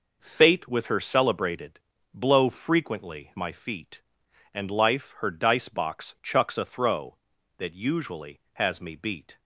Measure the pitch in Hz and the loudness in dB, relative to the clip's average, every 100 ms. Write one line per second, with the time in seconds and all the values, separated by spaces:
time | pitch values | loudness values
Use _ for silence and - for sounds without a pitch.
0 | _ _ - - 160 180 - 120 - 104 | _ _ -20 6 6 6 0 -4 0 -2
1 | - 131 131 92 92 82 76 - _ _ | 2 2 2 2 -2 -4 -12 -18 _ _
2 | _ 104 127 139 131 - - 165 - 104 | _ -4 4 4 4 -2 0 0 0 -10
3 | 90 78 69 - 87 85 - 95 - - | -8 -14 -12 -8 -8 -8 -10 -10 -12 -20
4 | _ _ _ _ _ 101 98 104 110 135 | _ _ _ _ _ -10 -4 2 2 2
5 | - - 104 82 113 120 - - 80 - | -6 -6 -6 0 2 2 -2 -4 -4 -6
6 | - - - 135 120 - 95 - 120 85 | -16 -12 0 0 0 -4 -6 -2 0 0
7 | 65 _ _ _ _ _ 90 87 117 165 | -6 _ _ _ _ _ -10 -6 -4 -4
8 | 143 82 73 - _ - 101 85 87 78 | -6 -10 -12 -18 _ -2 -2 -2 -12 -8
9 | 110 82 - - | -8 -8 -12 -20